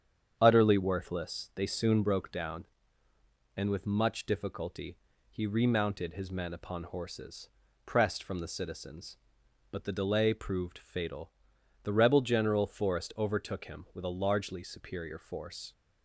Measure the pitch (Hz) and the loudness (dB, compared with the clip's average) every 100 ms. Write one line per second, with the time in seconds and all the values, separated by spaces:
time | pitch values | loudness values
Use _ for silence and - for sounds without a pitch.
0 | _ _ _ _ 117 117 107 101 92 90 | _ _ _ _ 8 8 8 6 4 -2
1 | - 87 82 - - - 98 - 113 110 | -2 -6 -6 -10 -10 -6 -4 0 2 2
2 | 101 98 - 90 80 80 - _ _ _ | 2 0 -2 -6 -6 -8 -12 _ _ _
3 | _ _ _ _ _ - 101 98 104 104 | _ _ _ _ _ -4 0 0 0 2
4 | 113 - - 98 101 - 85 - 82 - | 2 0 -2 -2 -2 -6 -8 -8 -12 -14
5 | _ _ _ - 107 110 123 113 104 98 | _ _ _ -6 -2 2 4 4 2 -2
6 | 87 98 92 92 87 85 - 90 90 92 | -6 -6 -6 -4 -6 -8 -8 -8 -6 -8
7 | 87 - - - - _ _ _ - 123 | -8 -10 -14 -16 -18 _ _ _ 0 2
8 | 104 - - 90 82 - 82 80 - 78 | 4 0 -6 -6 -4 -6 -6 -8 -12 -14
9 | - - _ _ _ _ _ - - 95 | -16 -18 _ _ _ _ _ -8 -6 -2
10 | 98 104 110 110 - 92 90 - - 92 | 0 4 4 2 -2 -4 -4 -10 -10 -6
11 | 82 71 82 _ _ _ _ _ - 104 | -6 -6 -12 _ _ _ _ _ 0 6
12 | 117 143 120 117 110 104 101 - 101 87 | 8 6 4 2 4 2 0 0 0 0
13 | - - 104 104 - - - 82 87 92 | -4 -4 -2 -2 -2 -8 -8 -14 -12 -6
14 | 90 90 98 104 - 90 87 - - 92 | -6 0 2 2 0 -10 -10 -14 -8 -8
15 | 82 80 - 82 80 - - _ _ _ | -8 -10 -8 -10 -8 -12 -14 _ _ _